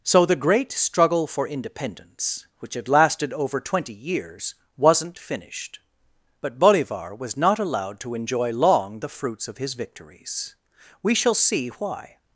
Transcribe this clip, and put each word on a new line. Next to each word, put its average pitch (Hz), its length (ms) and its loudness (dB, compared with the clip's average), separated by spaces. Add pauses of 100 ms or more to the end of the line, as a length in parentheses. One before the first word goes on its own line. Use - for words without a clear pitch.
So 180 220 6
the 170 100 2
great 175 360 2
struggle 165 560 2
for 135 200 -4
Independence, - 1000 -8 (120)
which - 140 -14
had 120 160 -8
lasted 147 440 4
over 139 280 -4
twenty 160 320 -4
years, 104 600 -8 (220)
wasn't 160 420 4
finished. - 600 -10 (640)
But 127 160 -6
Bolivar 127 560 2
was 120 240 -10
not 190 220 2
allowed 107 400 -4
to 117 160 -6
enjoy 120 360 -2
long 113 480 2
the 139 100 -10
fruits - 380 -8
of 107 120 -16
his 131 160 -6
victories. - 800 -10 (480)
We 220 100 2
shall 233 220 2
see 139 320 0
why. 123 500 -10 (180)